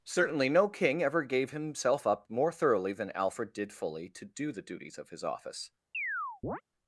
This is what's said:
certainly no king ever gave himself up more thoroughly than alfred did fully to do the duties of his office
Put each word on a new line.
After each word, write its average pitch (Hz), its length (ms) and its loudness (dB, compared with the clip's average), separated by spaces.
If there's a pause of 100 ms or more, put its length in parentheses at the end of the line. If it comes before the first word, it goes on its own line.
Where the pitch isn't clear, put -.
certainly 151 440 2
no 180 180 6
king 170 360 2
ever 151 200 2
gave 131 280 2
himself 139 580 0
up 104 220 2
more 143 240 0
thoroughly 98 400 2
than 98 180 -6
alfred 95 400 -2
did 104 220 -4
fully 82 360 -6
to - 140 -16
do 139 300 -8
the 95 80 -8
duties 76 360 -12
of 73 120 -14
his 80 160 -10
office - 460 -8 (1160)